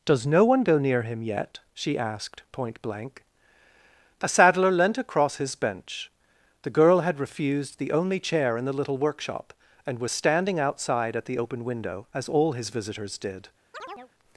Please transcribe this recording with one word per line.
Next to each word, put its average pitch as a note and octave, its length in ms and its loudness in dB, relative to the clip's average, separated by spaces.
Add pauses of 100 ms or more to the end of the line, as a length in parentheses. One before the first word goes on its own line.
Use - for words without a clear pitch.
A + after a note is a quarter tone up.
"Does C3 220 2
no D#3+ 180 6
one B3+ 200 4
go D#3+ 160 4
near C3 240 2
him A2+ 180 -8
yet?" A2 380 -6 (160)
she C#3+ 200 -4
asked A2 460 -8 (100)
point A#2+ 300 -8
blank. A2 420 -10 (960)
A F#3+ 60 -2
saddler F#3 440 6
leant F#3 260 2
across D3+ 380 0
his C3+ 200 -6
bench; - 560 -6 (520)
the - 80 -6
girl D#3+ 300 6
had D#3 180 -2
refused C#3+ 580 -4
the C3+ 140 -4
only F3+ 280 0
chair C3+ 380 0
in B2 80 -4
the C3+ 80 -2
little C#3 240 -2
workshop, - 560 -4 (320)
and B2+ 140 -6
was A#2+ 120 -4
standing F3 500 0
outside A#2+ 560 -2
at A2+ 100 -4
the B2+ 120 -4
open A#2 280 -6
window, G#2+ 480 -6
as C3+ 160 -6
all D#3 240 2
his A#2+ 160 -6
visitors G#2+ 480 -8
did. F#2+ 320 -10 (880)